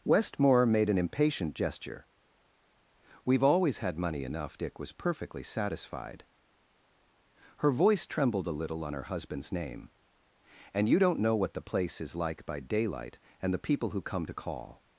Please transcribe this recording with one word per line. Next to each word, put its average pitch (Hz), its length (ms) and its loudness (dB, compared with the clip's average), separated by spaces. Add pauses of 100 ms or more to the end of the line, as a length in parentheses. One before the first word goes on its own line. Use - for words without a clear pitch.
Westmore 139 600 6
made 110 240 4
an 98 80 4
impatient 90 560 0
gesture. - 540 -4 (1160)
"We've 127 200 4
always 151 360 4
had 85 200 -2
money 80 240 0
enough 73 360 -6
Dick 78 220 -6
was - 140 -8
perfectly 90 500 -6
satisfied." - 840 -8 (1300)
Her 147 160 4
voice 185 340 2
trembled 107 400 0
a 80 80 -2
little 80 300 -4
on 73 80 -4
her 69 180 -6
husband's 80 400 -6
name. 67 400 -6 (840)
"And 104 140 2
you 151 120 4
don't 180 200 4
know 110 160 2
what 98 180 0
the - 80 -6
place 92 380 -2
is 78 160 -8
like 82 300 -4
by 73 160 -6
daylight 67 580 -4 (240)
and 92 100 0
the - 140 -4
people 135 220 0
who 92 120 -4
come 87 240 -4
to - 100 -8
call!" 58 500 -10 (160)